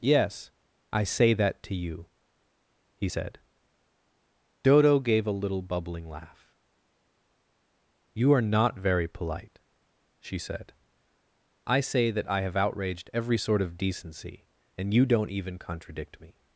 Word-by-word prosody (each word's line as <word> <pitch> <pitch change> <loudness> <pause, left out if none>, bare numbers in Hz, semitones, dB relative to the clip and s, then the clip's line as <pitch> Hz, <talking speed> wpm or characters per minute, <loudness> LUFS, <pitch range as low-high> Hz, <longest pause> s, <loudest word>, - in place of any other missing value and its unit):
"Yes, - - +2 0.4
I 110 -1 +1
say 115 +3 +4
that 105 -3 0
to 100 - -6
you," 85 -2 -7 0.9
he - - -3
said. - - -6 1.2
Dodo 145 +1 +7
gave 110 -4 +1
a - - 0
little 100 -1 -3
bubbling 85 -2 -6
laugh. 80 +1 -16 1.6
"You 130 +6 +4
are 130 -4 +5
not 110 +2 +2
very 90 -3 0
polite," 80 -2 -8 0.6
she - - -8
said. - - -9 0.9
"I 130 +3 +3
say 125 -4 +1
that 105 -3 -4
I 100 0 0
have 95 0 -5
outraged 95 -2 -2
every 115 0 0
sort 105 -2 +1
of 85 -2 -6
decency 90 -4 -7 0.3
and 100 +2 -4
you 125 +4 +6
don't 110 -5 +2
even 95 -2 -6
contradict 85 -2 -11
me." - - -23
100 Hz, 135 wpm, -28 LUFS, 90-115 Hz, 1.6 s, Dodo